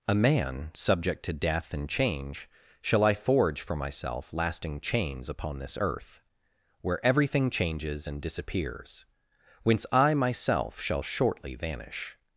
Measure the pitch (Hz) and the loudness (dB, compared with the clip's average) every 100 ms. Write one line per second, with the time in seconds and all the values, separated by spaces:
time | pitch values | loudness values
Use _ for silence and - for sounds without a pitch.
0 | - 104 117 147 67 65 78 - - 90 | 2 4 4 4 0 -4 -6 0 2 4
1 | 87 78 - 76 82 80 - 73 73 - | 0 -2 -4 -2 0 0 -2 -6 -4 0
2 | 131 73 69 73 - _ _ _ - 107 | 0 -2 -6 -10 -14 _ _ _ 0 4
3 | 107 104 - 135 90 73 - 78 69 - | 4 4 2 4 4 0 -6 -4 0 0
4 | 64 60 - 80 85 - 80 73 - 117 | 0 -4 -6 -4 -2 -2 -4 -6 -2 0
5 | 80 65 64 - 76 69 67 - 95 - | -2 -4 -8 -6 -6 -6 -6 -2 -2 -4
6 | - - _ _ _ _ _ _ 90 87 | -10 -20 _ _ _ _ _ _ -4 2
7 | 123 131 143 139 131 - 85 78 76 76 | 4 4 2 2 0 2 0 0 -4 -4
8 | 73 73 80 - - 98 69 - - - | -4 -4 -4 -4 -2 -4 -4 -6 -6 -6
9 | - _ _ _ _ _ 113 113 - 123 | -6 _ _ _ _ _ 2 4 4 4
10 | 143 147 127 120 - 87 53 - - 71 | 6 4 2 2 4 2 -2 -6 -2 -2
11 | - - 123 - 67 64 82 64 53 - | -2 0 0 0 -10 -6 -6 -6 -8 -10
12 | - - _ | -12 -14 _